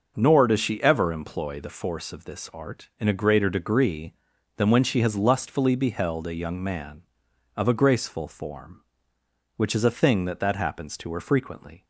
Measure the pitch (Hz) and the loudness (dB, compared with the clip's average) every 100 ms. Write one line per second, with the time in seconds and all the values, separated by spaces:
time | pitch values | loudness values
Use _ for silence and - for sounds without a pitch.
0 | _ - 127 156 120 107 - 110 135 151 | _ 0 6 6 6 4 0 0 2 2
1 | 87 82 76 - 76 73 76 - 95 80 | 0 -2 -6 -6 -6 -6 -12 -8 -6 -6
2 | - 80 85 76 - 82 80 - - _ | -10 -14 -12 -14 -14 -12 -12 -14 -20 _
3 | 104 98 104 107 98 92 82 113 123 78 | -2 2 4 4 2 -2 0 0 0 -2
4 | 82 _ _ _ _ - 104 120 131 123 | -12 _ _ _ _ -2 4 4 4 0
5 | 110 101 107 127 - - 131 127 131 104 | 0 2 2 2 -2 -2 0 0 -2 -2
6 | 87 82 82 82 85 90 95 90 71 78 | -4 -2 -6 -6 -6 -4 -6 -6 -8 -16
7 | _ _ _ _ _ - 104 117 139 123 | _ _ _ _ _ -2 -2 4 4 2
8 | - - 78 - 78 69 73 87 _ _ | -2 -10 -10 -10 -12 -12 -16 -20 _ _
9 | _ _ _ _ _ - 107 110 117 - | _ _ _ _ _ -2 0 2 2 4
10 | 151 104 90 87 98 101 85 - 76 - | 2 4 0 -2 -2 -2 -4 -4 -14 -12
11 | 85 82 - 139 - 82 - 82 | -8 -8 0 -2 -2 -16 -18 -20